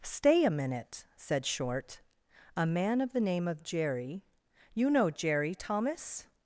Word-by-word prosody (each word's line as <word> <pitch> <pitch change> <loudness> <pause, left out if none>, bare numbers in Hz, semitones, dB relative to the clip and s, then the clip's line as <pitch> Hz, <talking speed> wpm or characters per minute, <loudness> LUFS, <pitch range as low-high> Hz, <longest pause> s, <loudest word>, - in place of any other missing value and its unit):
'Stay 310 +4 +5
a - - +6
minute,' 130 -5 -5
said 140 -3 -2
Short. 130 -1 -3 0.6
'A 165 - +3
man 190 +10 +1
of 265 -1 -3
the 250 - +2
name 180 -4 0
of 165 -2 -5
Jerry 155 0 -3 0.5
you 245 +5 +2
know 270 -10 +5
Jerry, 150 0 0
Thomas? 215 - -4
170 Hz, 150 wpm, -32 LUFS, 145-230 Hz, 0.6 s, a